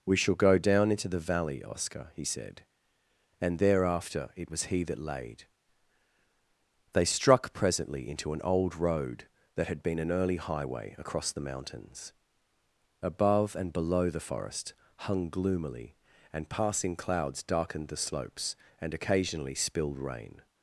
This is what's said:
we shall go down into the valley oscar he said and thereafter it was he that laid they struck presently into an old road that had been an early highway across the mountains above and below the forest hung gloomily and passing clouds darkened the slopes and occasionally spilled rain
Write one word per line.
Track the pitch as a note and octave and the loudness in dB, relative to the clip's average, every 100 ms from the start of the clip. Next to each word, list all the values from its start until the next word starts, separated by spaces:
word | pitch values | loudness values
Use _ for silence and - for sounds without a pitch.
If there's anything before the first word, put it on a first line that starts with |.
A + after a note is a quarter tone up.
we | - F#2+ | 4 4
shall | - | 4
go | F2 G2 F#2 | 6 6 8
down | G2+ G2+ G#2+ | 6 6 4
into | G2+ F#2+ | 2 0
the | F2+ | -2
valley | E2 F2 D#2+ C2 | 0 0 0 -4
oscar | G1+ - - D2 C#2+ | -8 -8 -8 -8 -12
he | - | -6
said | D2 - G1+ G1+ - _ _ _ _ _ _ _ | -6 -4 -8 -14 -20 _ _ _ _ _ _ _
and | F2 E2+ | -2 4
thereafter | G2+ G2 F2+ F2 - D#2+ C2 | 6 6 4 2 -2 -6 -6
it | - E2+ | -8 -8
was | D#2+ | -6
he | - F#2 | -2 0
that | E2+ B1+ | 0 -4
laid | D2+ C2+ A#1 A1 - _ _ _ _ _ _ _ _ _ _ _ _ _ _ | -6 -6 -10 -14 -20 _ _ _ _ _ _ _ _ _ _ _ _ _ _
they | - | 2
struck | F2 - - B2+ - | 2 2 6 6 6
presently | - F#2+ - - C#2 B1 | 0 0 2 -4 -6 -6
into | D2+ D2+ | -6 -4
an | D#2 | -4
old | F2+ F#2 F#2 E2+ | 0 2 2 0
road | E2+ D#2+ C2 A#1+ - _ _ | 0 0 -2 -8 -14 _ _
that | - E2+ | -4 -2
had | D#2 | -2
been | E2+ E2 | -2 -2
an | D#2+ | 0
early | F2+ F#2 F2 | 2 2 0
highway | F2 D2+ C2+ B1 G1+ - | -2 -4 -4 -6 -8 -12
across | - D#2+ - | -6 -4 -4
the | - C#2 | -6 -6
mountains | C2 C2 A#1 G1+ - - _ _ _ _ _ _ _ _ _ | -6 -8 -12 -14 -16 -18 _ _ _ _ _ _ _ _ _
above | F2 D#2+ G2+ G#2 G#2 - | -6 4 6 6 2 -2
and | F#2 | -4
below | E2+ E2 F2+ F2+ | -2 2 4 2
the | D#2 | -2
forest | - A#1 G1+ - - - _ - | -6 -6 -6 -10 -12 -16 _ -10
hung | - G2 E2+ | -2 -2 -2
gloomily | F#2 F#2+ F2+ D2+ A#1+ A#1 _ _ - - | 0 0 0 -2 -8 -12 _ _ -20 -10
and | D#2 D#2 | -8 -6
passing | - G#2+ G2 F#2+ | 0 0 0 -2
clouds | E2+ - F2 C#2+ C2 | -4 -2 0 0 -4
darkened | - E2 D#2+ D#2 D2+ | -2 0 0 -6 -6
the | D2+ | -6
slopes | - D2+ A#1 - - - - _ | -4 -4 -6 -8 -8 -8 -18 _
and | E2 | -6
occasionally | - - G2 F#2 E2 C#2 | -4 2 2 2 -4 -6
spilled | C#2 - E2+ D2 C#2 | -4 -2 0 -2 -4
rain | C2+ A#1+ G1+ - _ _ | -6 -8 -12 -20 _ _